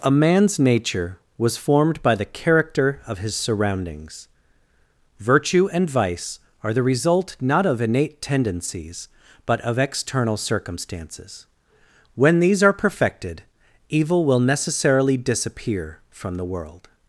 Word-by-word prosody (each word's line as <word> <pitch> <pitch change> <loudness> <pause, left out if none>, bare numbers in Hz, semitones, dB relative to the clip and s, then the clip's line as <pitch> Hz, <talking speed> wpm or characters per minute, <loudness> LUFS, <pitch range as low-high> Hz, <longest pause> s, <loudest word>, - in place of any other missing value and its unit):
A 135 - +3
man's 175 +8 +4
nature 110 - 0 0.2
was 115 0 0
formed 150 +5 +2
by 115 -2 +3
the 105 - -4
character 155 +3 +1
of 115 -4 -8
his 105 -1 -5
surroundings. 95 -8 -4 0.9
Virtue 150 - +3
and 175 0 0
vice 90 - -3 0.2
are 110 0 -3
the 130 - +1
result 170 +9 0
not 150 +10 +2
of 120 -7 0
innate 140 +6 -1
tendencies, 90 - -4 0.4
but 115 -1 0
of 120 +1 -3
external 130 -4 -1
circumstances. 90 -6 -8 0.7
When 155 +8 +5
these 190 +3 +3
are 200 0 +8
perfected, 140 - -3 0.5
evil 160 +3 +1
will 130 -4 +3
necessarily 135 0 +2
disappear 115 - -4
from 90 - -10
the 90 - -6
world. 85 -2 -11
125 Hz, 125 wpm, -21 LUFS, 100-150 Hz, 0.9 s, are